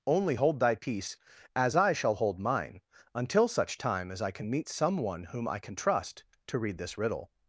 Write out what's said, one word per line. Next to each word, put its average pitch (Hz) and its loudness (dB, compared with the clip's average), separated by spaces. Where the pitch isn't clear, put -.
Only 165 4
hold 135 4
thy 120 6
peace, 104 -6
as 127 2
I 190 6
shall 120 2
hold 101 0
mine, 104 -2
until 190 4
such - 0
time 92 -2
as 92 -6
I 98 -2
can 107 -8
meet 147 -4
some 180 0
one 92 -4
whom 117 -6
I 95 -4
can - -12
trust - -2
to 135 -4
read 104 -4
this 87 -8
riddle. 101 -4